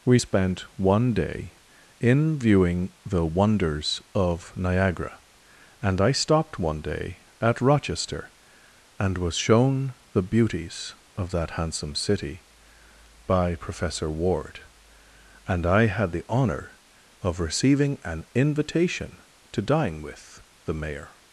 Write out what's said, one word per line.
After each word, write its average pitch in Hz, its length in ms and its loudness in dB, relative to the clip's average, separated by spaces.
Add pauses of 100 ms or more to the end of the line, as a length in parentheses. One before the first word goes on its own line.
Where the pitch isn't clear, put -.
We 123 140 6
spent 95 460 2 (180)
one 104 340 4
day 92 420 -4 (440)
in 147 400 2
viewing 92 540 4 (120)
the 90 200 0
wonders 87 760 0 (140)
of 87 400 -2
Niagara, 90 640 -2 (640)
and 95 180 0
I 113 120 4
stopped 156 440 0
one 78 240 -2
day 78 380 -8 (220)
at 113 200 0
Rochester 120 720 0 (680)
and 95 200 -2
was 87 180 -2
shown 135 600 2 (180)
the 101 100 2
beauties 104 720 -2 (220)
of 90 140 -6
that 82 200 -2
handsome 80 460 -6
city 82 480 -4 (840)
by 90 280 2
Professor 82 540 -6
Ward, 80 520 -2 (880)
and 87 180 0
I 104 200 4
had 95 260 -2
the 85 160 -6
honor 113 500 -2 (420)
of 87 200 -4
receiving 135 640 0
an 80 280 -8
invitation 151 880 -2 (300)
to - 100 -4
dine 104 400 -2
with - 420 -16 (200)
the 85 100 -6
Mayor. 76 460 -8 (140)